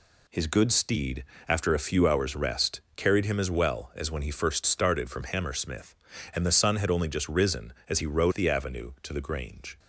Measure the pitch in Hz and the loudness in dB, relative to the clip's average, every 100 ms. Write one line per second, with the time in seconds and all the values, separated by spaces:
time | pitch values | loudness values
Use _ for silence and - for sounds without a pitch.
0 | _ _ _ - 80 101 117 - - 107 | _ _ _ -2 2 4 4 2 0 -2
1 | 67 65 - - - 80 85 78 - 92 | -2 -4 -10 -16 -2 0 2 0 2 4
2 | 82 71 67 71 69 58 - - _ - | 4 4 0 -2 -4 0 -2 -4 _ -2
3 | 98 101 104 101 92 85 82 57 58 - | 2 4 2 -2 0 2 2 0 -10 -8
4 | 76 78 73 - 80 - - - 92 80 | -6 -4 -4 0 0 0 -2 2 2 2
5 | 60 64 64 92 80 - - 57 - _ | -2 -8 -6 -4 -4 -6 -8 -10 -12 _
6 | _ - - 87 87 - 107 104 101 87 | _ -16 -8 -2 2 4 4 2 2 2
7 | 82 76 - 80 98 69 55 - - - | 0 -2 -2 2 2 0 -8 -18 -6 -4
8 | 76 76 87 90 85 71 67 60 60 - | 0 2 2 2 2 0 -2 -8 -10 -14
9 | - 73 71 73 55 - - - | -8 -6 -4 -6 -8 -14 -16 -18